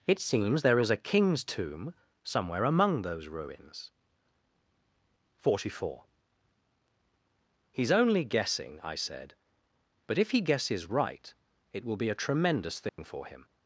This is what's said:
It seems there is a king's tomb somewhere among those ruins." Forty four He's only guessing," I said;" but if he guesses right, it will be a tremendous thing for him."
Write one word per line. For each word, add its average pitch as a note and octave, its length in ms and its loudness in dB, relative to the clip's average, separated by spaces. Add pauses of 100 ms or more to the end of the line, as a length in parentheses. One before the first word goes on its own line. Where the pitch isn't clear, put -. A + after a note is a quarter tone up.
It F#3 120 2
seems A#2 440 2
there B2 180 6
is A#2 120 2
a G#2+ 120 0
king's G3 400 2
tomb F2 500 -6 (300)
somewhere F2+ 400 -2
among E3 380 4
those E2 260 -6
ruins." C#2+ 640 -12 (1500)
Forty G#2 360 0
four C#2+ 280 -8 (1700)
He's B2 180 -2
only G#3 340 4
guessing," D#2+ 580 -2
I D#2 120 -8
said;" C#2+ 380 -10 (760)
but A2 120 0
if G#3+ 140 2
he A#3+ 100 2
guesses B2+ 420 0
right, G2 480 -4 (400)
it G2+ 100 -8
will A2+ 140 -2
be A2+ 140 0
a - 120 -4
tremendous C#3 560 0
thing - 260 -10
for C#2 200 -10
him." C2 220 -18 (200)